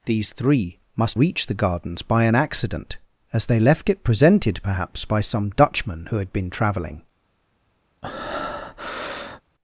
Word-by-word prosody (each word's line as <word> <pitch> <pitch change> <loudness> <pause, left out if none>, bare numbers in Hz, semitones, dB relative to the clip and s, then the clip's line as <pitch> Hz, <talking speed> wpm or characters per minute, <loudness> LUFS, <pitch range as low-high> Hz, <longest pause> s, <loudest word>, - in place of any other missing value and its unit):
These 110 -3 0
three 115 - 0 0.2
must 115 0 0
reached 160 +8 +2
the - - -3
Gardens 85 -2 -3
by 115 0 +2
an 115 0 +3
accident 150 +4 0 0.3
as 115 -3 +3
they 120 -2 +2
left 145 - +3
it 200 0 0
presented 145 - +4
perhaps 95 -4 -4
by 110 0 -1
some 105 -1 +3
Dutchman 100 - +1
who 115 - -3
had 95 -2 -6
been 95 -3 -4
travelling. 95 -4 -4
110 Hz, 135 wpm, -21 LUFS, 95-125 Hz, 0.3 s, presented